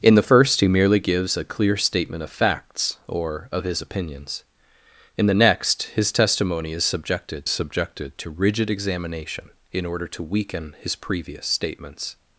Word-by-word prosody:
In 110 Hz, -1 st, +10 dB
the 105 Hz, -, +7 dB
first 130 Hz, 0 st, +7 dB
he 100 Hz, -, +6 dB
merely 95 Hz, +2 st, +5 dB
gives 90 Hz, -1 st, 0 dB
a -, -, -3 dB
clear 100 Hz, -2 st, 0 dB
statement 85 Hz, -5 st, 0 dB
of 75 Hz, -, -10 dB
facts -, -, 0 dB
or 80 Hz, -2 st, -5 dB
of 90 Hz, +1 st, -4 dB
his 90 Hz, -2 st, -2 dB
opinions. 75 Hz, -7 st, -7 dB, 0.7 s
In 105 Hz, -, +2 dB
the 100 Hz, -, +4 dB
next 105 Hz, -2 st, +5 dB
his 105 Hz, -1 st, +2 dB
testimony 90 Hz, -8 st, +2 dB
is 85 Hz, +1 st, -1 dB
subjected 85 Hz, -3 st, -2 dB
subjected 70 Hz, -3 st, -4 dB
to 85 Hz, -, -8 dB
rigid 105 Hz, +6 st, 0 dB
examination 90 Hz, -6 st, -5 dB, 0.3 s
in 90 Hz, -1 st, -3 dB
order 85 Hz, 0 st, -5 dB
to 85 Hz, -, -9 dB
weaken 80 Hz, -4 st, -5 dB
his -, -, -3 dB
previous 85 Hz, -5 st, -6 dB
statements. -, -, -4 dB
90 Hz, 160 wpm, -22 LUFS, 80-105 Hz, 0.7 s, In